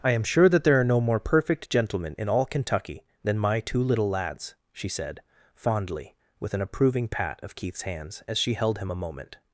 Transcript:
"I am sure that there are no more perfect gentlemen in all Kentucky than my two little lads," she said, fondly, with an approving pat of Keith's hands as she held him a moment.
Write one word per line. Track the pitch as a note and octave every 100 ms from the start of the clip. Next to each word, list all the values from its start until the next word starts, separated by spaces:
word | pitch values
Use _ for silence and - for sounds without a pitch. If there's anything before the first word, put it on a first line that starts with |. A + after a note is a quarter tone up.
"I | C3
am | A#2
sure | G#2+ E3 F3+
that | F3
there | D#3 C3+
are |
no | B2 A#2+
more | A#2 A2+
perfect | - D#3+ - C#3+ -
gentlemen | B2 A2+ F#2 D#2+ -
in | G#2
all | A2+
Kentucky | C3+ - B2+ G2+ - D2+ _ _
than | G#2 G#2+
my | G#2 A2+
two | - B2+
little | B2+ A2+ G#2
lads," | F#2+ F2 C#2+ - _ _
she | - F#2+
said, | - D2+ D2+ _ _ _
fondly, | _ A#2+ G#2+ F#2 D#2 C#2 _ _ _
with | -
an | G2
approving | F#2+ - C3+ B2 A#2
pat | - F2 -
of | -
Keith's | - F#2 -
hands | F#2+ E2 D#2 - -
as | A2
she | -
held | A2+ A2+ G2+
him | F#2+
a | F2+
moment. | E2+ C#2 - - _